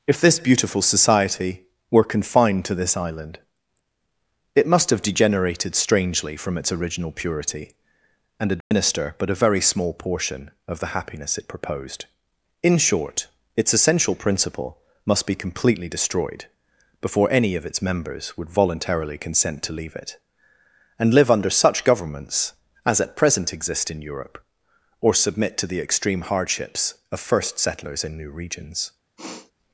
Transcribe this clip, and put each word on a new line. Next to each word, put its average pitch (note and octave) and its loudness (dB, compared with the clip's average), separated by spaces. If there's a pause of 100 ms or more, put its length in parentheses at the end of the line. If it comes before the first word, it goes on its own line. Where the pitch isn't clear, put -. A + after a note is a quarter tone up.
If C#3+ 2
this E3+ 6
beautiful A#2 2
society G2 2 (260)
were A2+ 8
confined G#2 2
to G2+ -2
this F#2 -2
island, E2 -8 (1160)
it C#3 6
must E3+ 4
have A2 2
degenerated F#2+ 0
strangely F2 0
from F2 -4
its D#2+ -4
original E2+ -4
purity, D2+ -6 (680)
and G2+ 0
administer F2+ 0
but F#2 -2
a G2 0
very G2+ 2
small F2 0
portion D#2+ -6 (180)
of E2 -8
the F2 -6
happiness D#2 -6
it - -12
proposed; - -10 (560)
in E3+ 4
short, - 0 (280)
its - 2
essential D#3 2
principle - -2 (260)
must G#2 2
be G2 -2
completely F#2 0
destroyed, - -4 (520)
before - 2
any A2+ 2
of D#2+ -6
its - -6
members E2 -6
would E2 -8
voluntarily E2 0
consent D#2 -4
to E2 -8
leave D#2+ -10
it, - -14 (840)
and A#2 4
live C3 8
under G2 4
such - 4
governments D#2+ 0 (320)
as A#2 2
at - -6
present A#2+ 2
exist - -4
in D#2 -8
Europe, C#2+ -10 (600)
or A2 6
submit G2+ 0
to - -4
the E2+ -4
extreme F#2 -2
hardships - -4 (180)
of - -6
first - 0
settlers D2+ -4
in D#2 -8
new D#2 -12
regions. E2+ -10 (840)